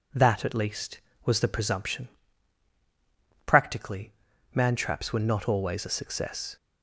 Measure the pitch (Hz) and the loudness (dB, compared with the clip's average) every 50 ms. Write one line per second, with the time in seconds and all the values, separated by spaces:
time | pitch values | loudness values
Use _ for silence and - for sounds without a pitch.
0 | _ _ - 127 127 120 104 - - - - 113 107 104 - - - - - - | _ _ 2 4 4 4 4 2 -2 -2 -2 -2 -2 -2 -4 -8 -10 -10 -12 -18
1 | _ _ _ _ - - 117 - - 113 - - 107 104 101 95 - - - - | _ _ _ _ 0 0 2 2 2 0 0 -2 -2 -2 -2 -2 -4 -8 -8 -8
2 | 123 - _ _ _ _ _ _ _ _ _ _ _ _ _ _ _ _ _ _ | -10 -16 _ _ _ _ _ _ _ _ _ _ _ _ _ _ _ _ _ _
3 | _ _ _ _ _ _ _ _ _ - - 143 - - - - - - 104 95 | _ _ _ _ _ _ _ _ _ 6 6 6 6 4 -8 -8 -6 -8 -8 -8
4 | 104 - _ _ _ _ _ _ _ _ - 131 123 123 120 - - - 80 - | -8 -12 _ _ _ _ _ _ _ _ 0 2 2 2 2 0 0 -2 -4 -4
5 | - - - 110 107 113 113 98 - - 107 98 95 90 90 101 - - - - | -4 -4 -2 0 2 2 0 0 2 0 0 2 0 -2 -2 -4 -4 -6 -6 -6
6 | - - - - - - - - - - - _ _ _ _ _ | -6 -8 -4 -6 -4 -6 -6 -10 -12 -12 -14 _ _ _ _ _